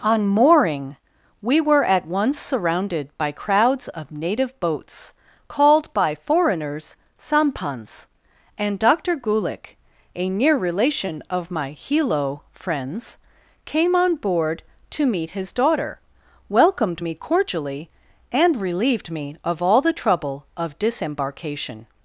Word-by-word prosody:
On 215 -1 +3
mooring 200 - +4 0.5
we 270 +8 +4
were 300 -2 +4
at 185 -4 +2
once 205 - 0
surrounded 175 - -2
by 150 -1 -2
crowds 225 - +2
of 155 -2 -11
native 215 - -3
boats 165 -4 -5 0.4
called 295 +1 +4
by 175 -7 +1
foreigners 155 - -1 0.2
sampans, 260 - -2 0.5
and 205 -1 -2
Doctor 320 +9 +3
Gulick, 215 -5 -3 0.4
a 180 +1 -2
near 270 +11 +3
relation 190 - -1
of 180 -1 -4
my 155 -5 -4
Hilo 150 - -1
friends, 160 - -6 0.5
came 335 +4 +1
on 360 -1 +4
board 170 - -1 0.3
to 300 - -1
meet 175 -10 -1
his 190 -1 -6
daughter, 300 +3 +1 0.5
welcomed 220 - +3
me 165 -1 -4
cordially, 160 - -2 0.4
and 310 0 +3
relieved 195 +3 -1
me 150 -1 -7
of 170 0 -2
all 200 +7 +6
the 330 +3 +1
trouble 145 - -1
of 165 -3 -5
disembarkation. 145 - -4
190 Hz, 120 wpm, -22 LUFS, -, 0.5 s, all